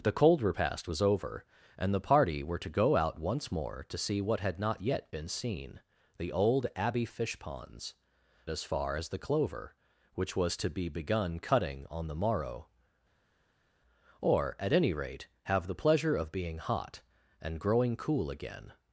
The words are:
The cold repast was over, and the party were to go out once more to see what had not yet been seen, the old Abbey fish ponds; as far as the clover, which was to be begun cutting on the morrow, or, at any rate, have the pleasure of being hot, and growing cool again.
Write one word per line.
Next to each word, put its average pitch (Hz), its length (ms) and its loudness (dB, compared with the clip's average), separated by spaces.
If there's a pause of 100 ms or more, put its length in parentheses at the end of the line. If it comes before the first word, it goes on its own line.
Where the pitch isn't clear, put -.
The 110 80 4
cold 156 300 6
repast 87 460 0
was 82 140 -2
over, 95 440 2 (320)
and 98 160 0
the 98 80 2
party 95 400 4
were 82 160 -4
to - 120 -6
go 107 260 4
out 80 240 2
once 87 320 -2
more 67 380 -4
to - 80 -6
see 101 220 -2
what 101 200 0
had 92 200 -2
not 107 220 -2
yet 120 300 -2
been 78 160 -8
seen, 73 520 -6 (380)
the 85 140 -4
old 113 340 4 (100)
Abbey 117 300 0
fish - 320 -4
ponds; 62 560 -10 (560)
as 80 140 -4
far 71 340 -2
as 80 140 -6
the 95 100 -6
clover, 139 560 -2 (400)
which 92 200 -2
was 90 220 2
to 90 140 -2
be 87 180 -2
begun 85 500 0
cutting 69 520 0
on 80 160 -4
the 76 80 -4
morrow, 78 540 -2 (1500)
or, 76 380 2
at 101 120 0
any 143 220 4
rate, 69 360 -6 (160)
have 95 200 0
the 92 80 -4
pleasure 156 420 2
of 78 160 -2
being 85 280 -4
hot, - 420 -4 (400)
and 78 180 -4
growing 117 360 4
cool 110 340 0
again. 67 420 -10 (200)